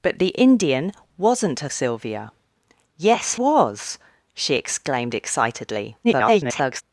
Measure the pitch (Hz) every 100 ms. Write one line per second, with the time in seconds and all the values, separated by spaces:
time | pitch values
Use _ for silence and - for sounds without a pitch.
0 | 180 - 185 - 254 247 170 131 175 -
1 | _ - 208 240 190 123 143 - 127 117
2 | 113 107 107 _ _ _ _ _ _ _
3 | 196 233 - - 262 302 131 104 - -
4 | _ _ _ - - 135 - - - 127
5 | 120 117 - - 117 - 120 107 107 -
6 | 233 139 113 214 131 - 135 - _